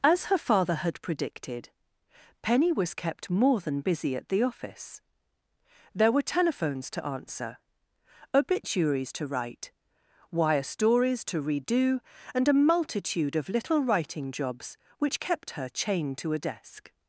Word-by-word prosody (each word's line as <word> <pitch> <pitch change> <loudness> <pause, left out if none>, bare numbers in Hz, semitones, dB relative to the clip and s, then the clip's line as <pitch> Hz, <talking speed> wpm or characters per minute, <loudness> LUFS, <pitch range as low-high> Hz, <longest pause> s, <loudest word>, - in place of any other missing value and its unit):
As 330 +5 +6
her 390 - +3
father 185 - +2
had 170 -1 -2
predicted, 125 -6 -6 0.7
Penny 260 - +4
was 185 - -1
kept 165 -2 -6
more 235 +7 +4
than 150 -6 -3
busy 150 -5 -1
at - - -8
the 195 +2 +2
office. 250 0 -4 0.9
There 220 +1 +5
were 285 +3 +3
telephones 165 - 0
to - - -6
answer, 135 -3 -6 0.7
obituaries 170 - +1
to 150 - -4
write, 125 -3 -5 0.6
wire 155 -4 +2
stories 240 - +2
to 170 - -2
redo, 235 - +1 0.3
and 255 +1 +2
a 290 - +7
multitude 280 - +2
of 155 - -1
little 235 +9 +1
writing 160 - -1
jobs 130 -3 -5 0.2
which 290 -1 0
kept 350 -2 -3
her 130 -5 -6
chained 150 - -2
to 160 - -3
a 155 - +1
desk. - - -9
180 Hz, 140 wpm, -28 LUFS, -, 0.9 s, a